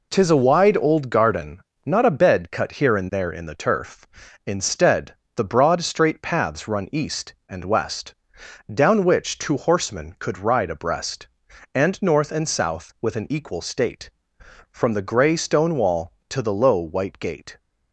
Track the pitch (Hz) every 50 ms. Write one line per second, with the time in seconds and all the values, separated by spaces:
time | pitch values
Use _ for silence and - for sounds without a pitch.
0 | _ _ - 190 190 165 165 139 123 123 147 170 196 208 196 - - 147 160 156
1 | 139 120 107 110 110 113 95 87 76 76 73 - _ _ _ _ _ 135 170 220
2 | 247 233 156 - 180 175 117 95 85 - - - 107 - - - 147 131 107 98
3 | 92 92 95 98 92 85 - 85 85 78 78 - - 127 101 64 - - - _
4 | - _ _ - - - - _ _ 117 101 98 - - - - 180 156 117 80
5 | 76 - - _ _ _ _ - 110 92 - 120 139 156 175 175 156 - - -
6 | 160 160 - _ - - 175 160 117 82 76 - - - 107 101 95 - - 156
7 | 131 - - - - - - _ _ _ 98 92 - 92 107 101 - - - -
8 | - - _ _ _ _ _ - - - - - _ - 107 104 139 170 220 214
9 | 185 180 160 90 - - - _ - - 151 131 - - 170 175 - - 107 87
10 | 76 82 - _ - - 87 87 98 110 123 123 101 82 80 - - 85 80 -
11 | - - - _ - _ _ _ _ _ - - - _ _ 123 143 180 190 -
12 | 208 185 151 147 147 - 151 156 160 - - - 98 82 82 90 - - _ _
13 | - 110 - 113 104 - 143 156 143 - 95 85 - - - - 123 - - _
14 | - - _ _ _ _ _ _ - - - - _ _ _ - - 120 110 104
15 | 95 - 113 120 135 156 165 160 - - - 151 156 170 170 135 107 92 87 82
16 | 82 - _ _ _ _ - 135 107 110 101 101 120 135 110 87 82 80 85 92
17 | 98 92 - _ - 92 76 - _ - - _ _ _ _ _ _ _